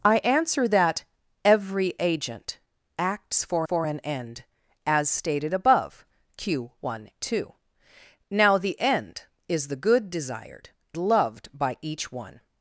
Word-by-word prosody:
I 210 +2 +7
answer 270 +2 +2
that, 180 -7 +3 0.4
Every 195 -3 +4
agent 145 - -3 0.4
acts 190 +4 0
for 165 -2 -2
for 165 0 -1
an 150 -1 -4
end, 125 -4 -7 0.4
as 150 -1 +3
stated 155 0 -1
above 190 +8 +3 0.3
(Q. 140 - -4
One. 110 -3 -7
Two). - - -3 0.8
Now 205 -1 +6
the 195 0 -3
end 255 -1 0 0.2
is 160 -5 -2
the 140 - -5
good 220 - +3
desired 130 -10 -8 0.2
loved 170 - +1
by 140 -3 -2
each 155 -3 -6
one. 125 -3 -12
170 Hz, 130 wpm, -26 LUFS, 140-205 Hz, 0.8 s, I